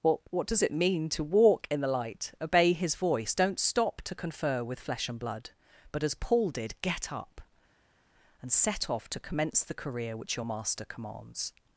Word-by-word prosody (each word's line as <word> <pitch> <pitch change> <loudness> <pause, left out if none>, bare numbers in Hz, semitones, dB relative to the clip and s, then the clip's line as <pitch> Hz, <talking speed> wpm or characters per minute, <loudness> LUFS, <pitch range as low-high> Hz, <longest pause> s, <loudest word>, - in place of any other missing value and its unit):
What 160 0 +4
what 180 - -2
does 225 -1 +3
it - - +3
mean 165 0 +1
to 155 - -1
walk 205 +7 +6
in 145 -1 -1
the 135 - 0
light? 120 -5 -3
Obey 175 +2 +6
His 175 -2 -1
voice. 140 - 0
Don't 185 0 +2
stop 235 -1 +2
to 185 - -6
confer 155 -8 -3
with 125 +2 -7
flesh - - -3
and 120 -2 -8
blood, 115 -2 -7 0.4
but, 150 0 -4
as 150 -1 0
Paul 235 -4 +2
did, 115 -7 -6
get - - -2
up, - - -10 1.0
and 125 - -10
set 210 - +3
off 115 -2 -4
to - - -4
commence 155 0 +1
the - - -10
career 120 -5 -6
which 115 - -4
your 120 -1 -5
Master 110 -2 -3
commands. - - -8
150 Hz, 195 wpm, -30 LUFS, 120-180 Hz, 1.0 s, walk